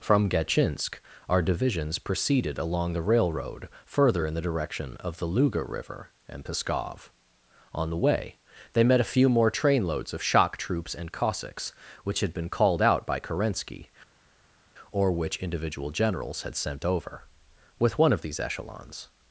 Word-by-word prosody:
From 105 -1 +4
Gatchinsk, 80 -3 +1 0.3
our 90 0 +4
divisions 85 -3 0
proceeded 125 +7 0
along 85 +1 -2
the 85 -1 -2
railroad 105 -6 0 0.2
further 120 - +3
in 80 - -3
the 85 - -3
direction 75 -5 -4
of 85 -2 -6
the 85 - -4
Luga 125 +12 +2
River - - -9 0.2
and 70 - -12
Pskov. - - -4 0.6
On 80 0 -3
the 85 - -3
way, - - +1 0.4
they 115 - +6
met 125 +1 +6
a - - -3
few 130 0 +6
more 115 -3 +5
trainloads 115 - +1
of - - -6
shock - - +4
troops 85 -2 -4
and 85 -1 -9
Cossacks, - - -3 0.3
which 100 +1 -1
had 95 -6 -2
been 85 -1 -5
called - - +3
out - - +4
by - - -1
Kerensky, 105 -1 -4 1.0
or 100 -2 +2
which 85 -2 -3
individual 80 -5 -5
generals 105 +3 -1
had - - -7
sent 70 +3 -3
over. 90 -1 -3 0.5
With 120 0 +2
one 160 -1 +6
of 100 - +2
these 75 -1 -5
echelons - - -8
90 Hz, 160 wpm, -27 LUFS, 80-110 Hz, 1.0 s, they